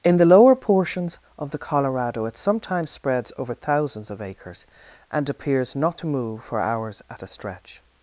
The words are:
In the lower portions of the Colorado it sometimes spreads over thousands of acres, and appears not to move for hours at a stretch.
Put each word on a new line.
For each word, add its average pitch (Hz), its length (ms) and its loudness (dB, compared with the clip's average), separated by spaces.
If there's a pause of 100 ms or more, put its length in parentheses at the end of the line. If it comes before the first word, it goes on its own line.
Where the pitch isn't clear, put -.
In 175 140 4
the 175 80 6
lower 214 300 10
portions 185 640 -2 (180)
of 143 140 -8
the 143 80 -8
Colorado 127 640 -2
it 117 100 -6
sometimes 190 540 -2
spreads 127 480 -2
over 123 160 -6
thousands 147 560 -2
of 101 100 -8
acres, 95 460 -12 (460)
and 147 180 -2
appears 135 460 -2
not 156 240 -2
to 170 100 -8
move 117 360 -4
for 113 180 -6
hours 110 500 -4
at - 100 -16
a 95 60 -12
stretch. - 560 -12 (200)